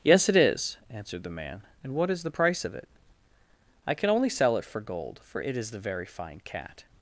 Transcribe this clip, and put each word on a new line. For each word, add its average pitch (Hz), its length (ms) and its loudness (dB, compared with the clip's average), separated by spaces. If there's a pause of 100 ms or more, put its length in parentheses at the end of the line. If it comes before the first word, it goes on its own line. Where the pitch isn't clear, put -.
"Yes, 185 260 8
it 196 60 2
is," 139 420 4 (120)
answered 101 340 -10
the 87 60 -10
man. 82 320 -10 (220)
"And 135 100 -10
what 165 160 -2
is 175 140 -4
the 165 80 -4
price 170 340 0
of 92 100 -6
it?" - 140 -12 (960)
"I 147 80 -2
can 202 160 0
only 240 200 2
sell 120 260 2
it 90 80 -2
for - 160 -8
gold, 85 440 -8
for - 160 -8
it 127 180 -4
is 110 140 -6
the 110 100 -10
very 92 260 -4
fine 80 380 -12
cat." - 400 -12 (180)